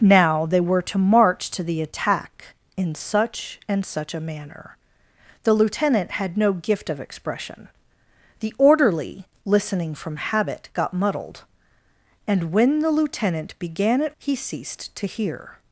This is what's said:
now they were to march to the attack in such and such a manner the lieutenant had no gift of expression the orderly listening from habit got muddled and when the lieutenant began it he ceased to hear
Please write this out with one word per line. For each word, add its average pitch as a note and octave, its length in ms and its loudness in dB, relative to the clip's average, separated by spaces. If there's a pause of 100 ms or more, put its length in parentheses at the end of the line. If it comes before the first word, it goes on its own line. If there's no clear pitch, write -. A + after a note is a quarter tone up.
now E3 440 6
they F3+ 120 2
were F3+ 220 2
to - 160 -6
march F#3+ 540 4
to - 100 -8
the E3 180 -4
attack - 760 -4 (200)
in E3+ 200 -2
such - 720 -4
and G3 180 -2
such - 300 -8
a E3 40 -6
manner D#3 580 -12 (680)
the A3 100 4
lieutenant A3 600 2
had F#3 220 -4
no G#3 180 2
gift G3 360 -2
of D3 100 -4
expression - 680 -10 (720)
the G#3+ 180 -4
orderly G#3+ 680 4 (180)
listening F#3+ 480 0
from D#3 240 -8
habit F#3+ 560 -4
got E3+ 220 -2
muddled D3+ 480 -4 (840)
and E3+ 240 0
when B3 280 4
the D#4 100 0
lieutenant A3+ 680 -2
began G3 420 0
it D4+ 160 -4
he C#4+ 160 -4
ceased - 600 -10
to - 100 -6
hear - 520 -6 (140)